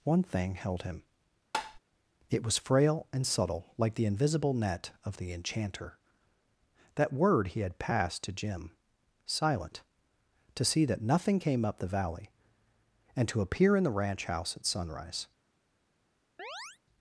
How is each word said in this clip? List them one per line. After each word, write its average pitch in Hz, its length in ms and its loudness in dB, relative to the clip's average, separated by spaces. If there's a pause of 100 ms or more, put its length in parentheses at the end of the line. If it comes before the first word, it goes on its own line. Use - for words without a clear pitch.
One 170 200 4
thing 92 320 -2
held 92 280 -4
him. 90 200 -8 (1300)
It 107 140 -2
was 113 140 -2
frail 147 540 4
and 131 140 -2
subtle 85 520 -2
like 113 180 2
the 113 120 2
invisible 143 480 2
net 101 380 -2 (120)
of 101 120 -6
the 90 160 -8
enchanter - 680 -6 (1000)
that 147 160 2
word 135 360 4
he 110 120 -4
had 95 180 -4
passed - 460 0
to 95 80 -6
Jim 92 400 -6 (520)
Silent, - 580 0 (720)
to 147 100 0
see 160 200 4
that 113 180 0
nothing 175 380 4
came 131 260 2
up 104 140 -2
the 101 80 -4
valley 92 440 -2 (840)
and 117 120 2
to - 120 0
appear 190 360 4
in 190 80 2
the 151 60 2
ranch 101 360 -2
house 90 300 -4
at - 100 -10
sunrise. 80 600 -6 (1700)